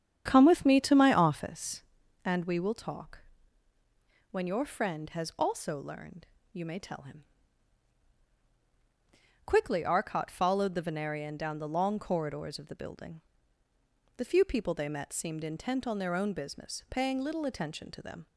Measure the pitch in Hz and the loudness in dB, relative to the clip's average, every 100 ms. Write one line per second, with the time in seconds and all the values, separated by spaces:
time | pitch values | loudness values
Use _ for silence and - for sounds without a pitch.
0 | _ _ - 262 277 349 277 269 - 277 | _ _ 6 10 10 8 6 4 6 8
1 | 269 175 165 147 - 160 - - _ _ | 8 8 4 2 -8 -8 -10 -10 _ _
2 | _ _ - 180 175 175 190 233 - 151 | _ _ -4 -2 -2 -2 -2 -4 -8 -10
3 | 156 - - _ _ _ _ _ _ _ | -14 -20 -20 _ _ _ _ _ _ _
4 | _ _ _ 196 180 208 285 - 208 156 | _ _ _ -6 -2 -2 -4 -2 -2 -2
5 | 156 170 165 - 359 453 - 147 143 - | -8 -6 -6 -2 -2 -2 -6 -6 -8 -12
6 | 156 175 - _ _ 185 165 180 - - | -14 -18 -20 _ _ -12 -8 -10 -10 -14
7 | 135 156 _ _ _ _ _ _ _ _ | -14 -20 _ _ _ _ _ _ _ _
8 | _ _ _ _ _ _ _ _ _ _ | _ _ _ _ _ _ _ _ _ _
9 | _ _ _ _ - - - 185 151 180 | _ _ _ _ 2 2 4 -2 2 2
10 | - 170 - - 180 196 202 180 170 156 | 2 -4 -4 0 2 4 0 -2 -4 -4
11 | 151 151 151 151 156 151 151 160 196 208 | -4 -4 -6 -6 -6 -6 -4 0 0 -2
12 | - 175 151 147 156 147 147 - - - | -2 -2 -2 -6 -10 -12 -14 -12 -12 -10
13 | - 165 _ _ _ _ _ _ _ _ | -14 -14 _ _ _ _ _ _ _ _
14 | _ - 247 349 381 254 175 165 147 147 | _ -10 0 2 4 0 -2 -4 -4 -6
15 | - - 170 160 156 160 - 262 247 202 | -6 -6 -6 -6 -6 -6 -4 -4 -2 -4
16 | 185 175 208 170 143 - - - _ - | -2 -2 -2 -4 -8 -12 -12 -14 _ -2
17 | 262 262 277 320 285 - 156 - - - | -2 -2 -4 -4 -6 -4 -8 -8 -14 -14
18 | - 165 160 | -14 -14 -16